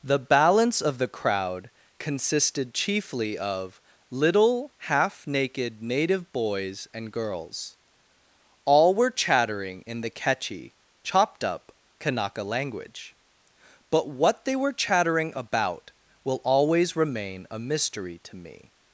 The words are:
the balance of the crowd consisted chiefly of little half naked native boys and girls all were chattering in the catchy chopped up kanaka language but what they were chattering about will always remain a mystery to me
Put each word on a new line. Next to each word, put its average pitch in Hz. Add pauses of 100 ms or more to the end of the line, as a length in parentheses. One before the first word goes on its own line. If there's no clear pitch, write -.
the 139
balance 170
of 143
the 123
crowd 95 (300)
consisted 143
chiefly 131
of 95 (300)
little 208
half 160
naked 127
native 165
boys 98
and 113
girls 98 (880)
all 156
were 240
chattering 104
in 117
the 113
catchy - (300)
chopped -
up 90 (260)
kanaka 110
language 113 (720)
but 160
what 151
they 269
were 277
chattering 165
about 110 (320)
will 131
always 156
remain 104
a 110
mystery 107
to -
me - (220)